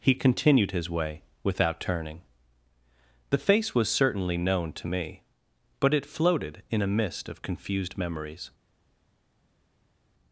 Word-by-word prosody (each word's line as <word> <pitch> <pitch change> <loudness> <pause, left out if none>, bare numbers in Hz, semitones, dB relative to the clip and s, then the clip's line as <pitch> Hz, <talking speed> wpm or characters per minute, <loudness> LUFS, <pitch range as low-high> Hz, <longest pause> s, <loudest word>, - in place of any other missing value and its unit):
He 130 - +6
continued 130 -4 +5
his 85 -2 -3
way 80 -2 -3 0.2
without 95 -4 +1
turning. 80 -2 -4 1.1
The - - +3
face 215 - +3
was 115 -3 +4
certainly 105 -6 +2
known 85 -2 0
to - - -8
me; 85 -2 -4 0.6
but 140 +2 +4
it 145 -2 +2
floated 160 +2 0
in 110 -2 +1
a 100 - 0
mist 100 -2 -1
of - - -10
confused 95 -2 -4
memories. 80 -2 -5
95 Hz, 130 wpm, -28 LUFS, 85-130 Hz, 1.1 s, He